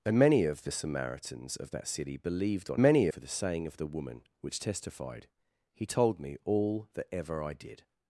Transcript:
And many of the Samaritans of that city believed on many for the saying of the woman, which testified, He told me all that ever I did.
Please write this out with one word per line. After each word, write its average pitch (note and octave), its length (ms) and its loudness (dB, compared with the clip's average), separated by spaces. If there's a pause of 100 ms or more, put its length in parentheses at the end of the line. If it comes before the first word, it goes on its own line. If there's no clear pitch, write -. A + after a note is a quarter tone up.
And A2 140 4
many C3+ 280 8
of D2 180 -2
the C#2+ 80 -6
Samaritans C2 880 -6
of - 140 -10
that - 140 -8
city C#2 300 -6
believed F#2 540 -2
on C#2 100 0
many C3+ 280 8
for - 120 -4
the - 80 -16
saying E2+ 360 -2
of D#2 120 -8
the D#2+ 100 -4
woman, C#2 360 -8 (180)
which - 180 -8
testified, - 680 -8 (440)
He A2 140 -6
told A2+ 320 2
me C#2+ 240 -10
all G#2 520 0
that - 180 -6
ever D#2+ 280 -6
I D2+ 120 -6
did. - 320 -16 (240)